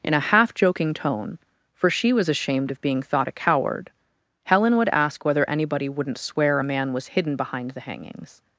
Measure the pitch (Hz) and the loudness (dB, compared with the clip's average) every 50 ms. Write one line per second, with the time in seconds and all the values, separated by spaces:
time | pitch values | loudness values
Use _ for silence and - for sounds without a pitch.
0 | - - 151 147 180 - - 214 233 226 - - 202 185 180 - 165 156 156 - | 0 0 0 0 2 4 4 4 4 4 2 2 2 2 2 2 -2 -2 -2 -2
1 | - 147 123 107 104 - - - _ _ _ _ _ _ _ _ - 180 - - | -2 -2 -2 -2 -4 -8 -10 -12 _ _ _ _ _ _ _ _ 0 0 0 2
2 | - 233 254 233 180 160 143 - - - 135 135 135 135 135 _ - 143 135 131 | 0 2 2 2 2 0 -2 -2 -2 -2 -2 -2 -2 -4 -6 _ -2 -2 -2 -2
3 | 135 _ - 139 127 - - - - 175 160 139 - - - - - - _ _ | -2 _ -2 -2 -2 -2 -6 -2 0 2 2 2 2 0 -4 -6 -8 -14 _ _
4 | _ _ _ _ _ _ _ _ _ - 185 196 220 233 240 233 233 - - 151 | _ _ _ _ _ _ _ _ _ 2 4 4 6 4 4 4 2 2 2 2
5 | 147 151 - - - 151 143 147 - - 147 151 156 147 147 139 139 139 139 147 | 0 0 -2 -2 0 2 2 2 2 2 0 -2 0 -2 -2 -4 -4 -4 -4 -4
6 | 139 135 120 - - - - 156 151 147 143 139 135 139 139 135 135 135 127 127 | -4 -4 -6 -8 -10 -6 -2 0 2 2 2 0 0 -2 -2 -2 -2 -2 -2 -4
7 | - - - 190 170 151 143 131 131 - - 123 123 123 131 127 - 131 85 - | -6 -2 -2 -2 0 0 -2 -4 -4 -6 -6 -6 -8 -8 -10 -10 -10 -10 -10 -10
8 | 80 - - - - - - _ _ _ _ | -12 -14 -14 -16 -16 -18 -20 _ _ _ _